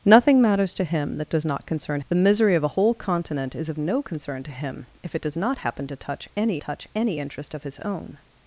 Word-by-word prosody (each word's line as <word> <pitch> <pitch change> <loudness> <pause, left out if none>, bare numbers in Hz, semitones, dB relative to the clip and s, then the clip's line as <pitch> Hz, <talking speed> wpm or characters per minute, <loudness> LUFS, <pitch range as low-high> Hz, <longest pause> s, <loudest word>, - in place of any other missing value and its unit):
Nothing 245 +6 +9
matters 200 -5 +4
to 190 - +2
him 155 -4 -2
that 150 0 -5
does 160 -1 0
not 140 -3 -2
concern. 150 -2 -3
The 175 - +1
misery 200 +2 +5
of 160 -3 +2
a - - +4
whole 205 +9 +3
continent 165 - -3
is 160 0 -5
of 155 -1 -5
no 180 - 0
concern 145 - -6
to 150 - -10
him, 140 0 -8 0.2
if 175 - -9
it 160 - -2
does 150 0 -2
not 240 +10 0
happen 130 +3 -4
to 140 - -7
touch 140 +1 -8
any 205 -8 0
touch 145 0 -7
any 215 -8 0
interest 145 +1 -7
of 150 - -9
his 140 -1 -7
own. 200 -5 -6
160 Hz, 240 wpm, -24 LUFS, 145-200 Hz, 0.2 s, Nothing